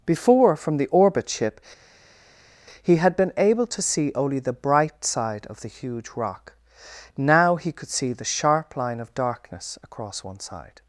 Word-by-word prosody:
Before, 240 +4 +5
from 155 0 -4
the 140 -2 -1
orbit 190 +2 +3
ship, - - -4 1.2
he 175 -1 +4
had 180 +1 +2
been 190 -2 +1
able 230 +5 +3
to 200 - -6
see 155 -5 0
only 140 0 -2
the 125 -1 -5
bright 150 +4 0
side 110 -3 -3
of 105 - -16
the 115 - -12
huge 120 +2 -11
rock; - - -8 0.6
now 160 +5 +5
he 170 0 -6
could - - -16
see 130 -3 -2
the - - -5
sharp 155 -1 0
line 120 -2 -5
of 115 0 -14
darkness 125 -3 -7
across - - -12
one 95 +1 -15
side. - - -15
150 Hz, 170 wpm, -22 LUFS, 125-175 Hz, 1.2 s, Before